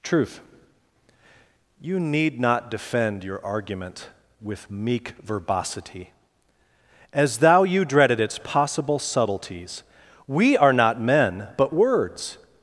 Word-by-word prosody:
Truth - - -2 1.4
You 185 +6 -5
need 155 -4 -1
not 120 -1 0
defend 110 -2 -3
your 95 +1 -10
argument 100 -3 -8 0.3
With 105 -2 -11
meek 115 +4 -5
verbosity, 95 -3 -6 1.0
As 140 -5 +1
thou 165 +6 +7
you 190 0 +1
dreaded 135 -5 +4
its 110 0 -2
possible 145 0 -1
subtleties. 95 -6 -4 0.4
We 210 - +3
are 140 - +6
not 115 -1 +3
men, 115 -6 +1
but 135 +3 +1
words! 245 +10 0
120 Hz, 110 wpm, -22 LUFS, 105-145 Hz, 1.4 s, thou